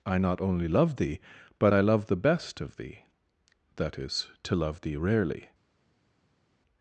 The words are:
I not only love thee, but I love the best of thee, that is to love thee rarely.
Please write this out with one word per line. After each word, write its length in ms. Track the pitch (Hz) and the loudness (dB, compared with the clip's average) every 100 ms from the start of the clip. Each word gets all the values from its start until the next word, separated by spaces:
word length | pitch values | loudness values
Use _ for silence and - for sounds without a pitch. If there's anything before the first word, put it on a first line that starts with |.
I 120 | - 92 | 0 0
not 240 | 95 90 | 2 0
only 300 | 95 87 85 | 0 0 2
love 260 | 95 165 | 2 2
thee, 240 | 131 76 73 - - - _ | 0 -4 -4 -14 -20 -20 _
but 160 | 104 | 4
I 100 | 101 | 6
love 260 | 101 110 101 | 4 2 2
the 100 | 90 | 0
best 440 | 135 170 - - | 2 0 -4 -12
of 160 | 71 - | -12 -12
thee, 280 | 58 - _ _ _ _ _ _ _ - | -16 -16 _ _ _ _ _ _ _ -8
that 200 | 80 - | -6 -6
is 340 | 67 - - _ | -8 -8 -10 _
to 100 | - | -4
love 260 | 92 78 80 | -2 -2 -4
thee 160 | 80 73 | -8 -4
rarely. 520 | 87 113 85 - - _ _ _ _ _ _ _ _ _ _ _ _ _ | 0 2 0 -4 -12 _ _ _ _ _ _ _ _ _ _ _ _ _